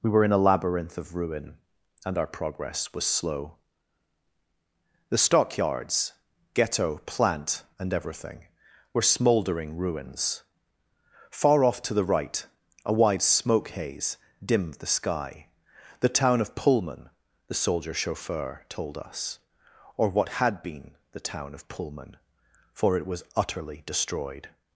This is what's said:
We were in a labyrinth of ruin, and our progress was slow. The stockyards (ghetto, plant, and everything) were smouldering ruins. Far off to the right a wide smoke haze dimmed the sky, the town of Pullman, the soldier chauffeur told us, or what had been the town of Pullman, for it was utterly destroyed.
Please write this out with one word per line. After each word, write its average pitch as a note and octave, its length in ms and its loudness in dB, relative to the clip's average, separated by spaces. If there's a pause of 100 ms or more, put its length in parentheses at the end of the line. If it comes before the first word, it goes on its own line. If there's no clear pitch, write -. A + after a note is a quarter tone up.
We A2+ 80 2
were G#2+ 140 6
in G#2 80 4
a G2+ 60 6
labyrinth F2+ 600 4
of F2 180 -10
ruin, D#2 420 -6 (480)
and F#2+ 120 -2
our D#2+ 100 0
progress - 680 -8
was - 120 -6
slow. D2+ 520 -2 (1500)
The A#2+ 80 2
stockyards - 960 2 (420)
(ghetto, F#2 500 0
plant, E2 580 -2 (140)
and F#2 160 -4
everything) - 540 -8 (460)
were A#2 100 2
smouldering F#2 760 4
ruins. D#2 640 -4 (880)
Far D3 340 4
off B2 200 2
to - 100 -4
the G#2 100 4
right E2+ 440 -2 (360)
a A2 80 -2
wide G#2+ 300 4
smoke - 480 2
haze D2 480 -8 (260)
dimmed G2 320 0
the - 120 -10
sky, - 640 -4 (500)
the B2 100 4
town B2 320 4
of - 140 -2
Pullman, F2+ 560 0 (340)
the - 80 -8
soldier E2 400 -2
chauffeur D2+ 760 -4
told D2+ 280 -8
us, - 400 -10 (600)
or A2 120 4
what F#2+ 300 0
had A#2 240 0
been D2 320 -12 (160)
the - 80 -12
town C#2+ 340 -8
of - 140 -16
Pullman, D2 500 -10 (560)
for F#2+ 240 4
it D#2+ 80 -2
was F2+ 180 -4 (120)
utterly D2+ 500 -4
destroyed. C#2 640 -6 (260)